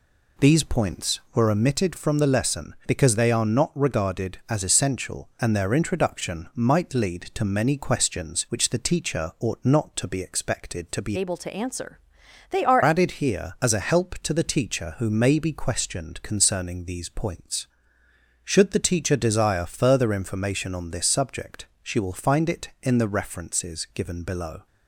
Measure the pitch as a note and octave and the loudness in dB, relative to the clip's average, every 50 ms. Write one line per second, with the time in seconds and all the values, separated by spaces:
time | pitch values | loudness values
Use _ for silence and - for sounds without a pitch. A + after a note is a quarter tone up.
0 | _ _ _ _ _ _ _ - C#3 C#3+ D#3+ D#3+ - - - B2 G#2+ F2+ D2+ - | _ _ _ _ _ _ _ 4 6 6 6 6 2 0 0 0 0 -2 -4 -6
1 | - - - - _ _ _ A#2 A2+ G#2+ G#2+ G#2 A2 C#3 C#3 - G3 F3+ - - | -6 -6 -6 -6 _ _ _ 2 4 4 4 4 2 2 2 2 -2 -2 -2 -2
2 | - D#3 D3 D3 D3 C#3 C3 A#2 - - - F2 - - - - - - B2+ - | -2 0 2 2 2 4 2 2 0 -2 -4 -6 -8 -14 -16 -14 -4 -4 2 4
3 | C#3 C3 G#2+ A2+ A#2 A#2 A#2 A2+ A2+ G#2+ A2 C3 D#3 - _ C#3 C#3 C#3+ A2 A2 | 4 4 4 4 2 4 4 2 2 2 2 2 2 0 _ -2 0 0 2 0
4 | G2 F#2+ F#2 G2+ F#2 F#2 - - - - A#2 G#2 F#2+ F2 - - C#3 C#3 C3 - | 0 0 -2 -4 -6 -6 -8 -12 -8 -6 -4 -4 0 2 2 2 2 2 -2 -4
5 | - - F#2 C#2 - - _ - - A#2 G#2+ G2+ F#2+ F#2+ A#2 D#3 E3 - F#3+ D#3 | -6 -10 -10 -12 -12 -18 _ -2 0 2 2 2 2 2 2 0 0 0 0 0
6 | D3 - - - - - A#2+ - E2 - _ B2 A#2 A#2+ C#3+ F3+ F3 _ - B2 | 0 0 0 -6 -8 -8 -8 -10 -12 -10 _ 0 2 2 2 2 0 _ -2 0
7 | G#2+ F#2 E2+ F2+ - - - - A2 G2 G2 G#2 A2 C3 D3 C#3 - - B2+ - | 0 0 -4 -8 -12 -12 -4 -2 -2 0 0 0 0 0 0 -2 0 -2 0 0
8 | - - - F2+ E2+ D#2 E2 - - _ A#2+ - - - - A#2 - - F3 E3+ | 0 -2 -2 -6 -8 -6 -6 -6 -4 _ -2 -2 -2 -2 -2 -4 0 0 -2 0
9 | - - - F2+ D#2+ E2 - _ A#2+ A2+ G#2 _ - B2 C#3 D3+ - - _ - | -2 -4 -4 -4 -6 -6 -6 _ -4 -4 -4 _ 2 4 4 4 2 0 _ -8
10 | - F#2 - F#2 F2+ - - - - - - - - - - F2 E2+ _ - - | -6 -4 -4 -6 -6 -4 -8 -6 -4 -4 -6 -6 -6 -10 -10 -10 -8 _ -8 -6
11 | G2 G#2 G#2 F#2 F#2+ - - - - E3+ - F#3 A3+ C4 - - - - - _ | -4 -4 -4 -4 -4 -4 -6 -8 -8 -10 -8 -6 -6 -6 -6 -8 -10 -10 -14 _
12 | _ _ _ _ - - - - - _ - F#4+ - - D#3 - - C#3+ D#3+ F3+ | _ _ _ _ -20 -20 -20 -20 -10 _ -2 0 4 4 4 6 6 4 4 4
13 | F3+ - - - C#3+ C3+ G2 D#2+ D#2+ E2+ - - - A#2+ A2 - - - E3 F3 | 2 0 0 -2 -2 -2 0 -2 -6 -10 -4 0 0 2 2 0 0 2 2 2
14 | F#3 F3+ - - - - D#3 D#3+ E3 - - D#3 A2+ - - - E2 E2 - - | 2 0 -8 -8 -4 -2 0 0 0 0 0 -2 -2 -2 -4 -6 -6 -8 -4 -2
15 | A#2 A2 G#2+ A2 A#2 C3 D3 D#3 D3 E3 C#3 - - - A#2+ - - - - F#2+ | 0 2 4 4 6 6 4 4 2 -2 -4 -2 -2 -2 -2 -2 -4 -4 -6 -10
16 | D#2+ D#2 - - - - G#2+ G2+ - - G#2 F#2 F2+ F2+ F2 F2+ F2 F2+ F2+ F2 | -8 -10 -12 -14 -8 -6 0 2 2 2 2 0 -4 -6 -6 -8 -8 -8 -8 -8
17 | E2+ - _ - - G#2 E2 - _ _ - - - _ _ _ _ _ _ _ | -8 -8 _ -4 -4 -4 -6 -8 _ _ -8 -8 -8 _ _ _ _ _ _ _
18 | _ _ _ _ _ _ _ _ _ - - F#3 G#3 - - G3+ - - F#3 E3 | _ _ _ _ _ _ _ _ _ 2 4 4 4 4 2 0 2 2 0 0
19 | C#3 - D3 A#2+ - A2+ G#2 A2 A2 G#2+ G2 F2 E2+ F2 - - B2+ B2+ C3+ B2+ | 2 0 0 2 2 2 2 4 2 2 2 0 -2 -4 -2 2 4 4 4 4
20 | B2+ A2 G#2 G2 F#2 - - F#2+ G2 G2+ G2 - - G2 F#2 F2+ F2 E2+ E2+ F2 | 4 2 0 -2 -2 -4 -4 -4 -2 -2 -4 -4 -6 -6 -6 -6 -6 -6 -6 -2
21 | E2+ - - C#3 C3+ - - - F2 - - - - _ _ _ _ - - B2 | 0 0 0 0 -2 -2 -4 -10 -10 -10 -14 -20 -20 _ _ _ _ -4 -2 -2
22 | G2 F#2 F#2 - - C3+ C#3 D3+ E3 D#3 - - - - - _ - C3 B2 A#2+ | -2 -2 -6 -2 0 2 2 4 2 0 -2 -6 -10 -16 -16 _ 0 2 2 4
23 | A2+ G2+ G2+ G2 F#2 - - - E2+ - - - - F2 D#2+ - - _ _ - | 2 2 0 -2 -4 -4 -10 -10 -10 -4 -4 -4 -4 -6 -10 -10 -12 _ _ -6
24 | G2 F2+ F2 E2+ E2+ - F#2 F2 E2+ D#2+ - G2+ - _ _ _ _ | -6 -6 -6 -6 -6 -6 -4 -4 -6 -8 -10 -14 -18 _ _ _ _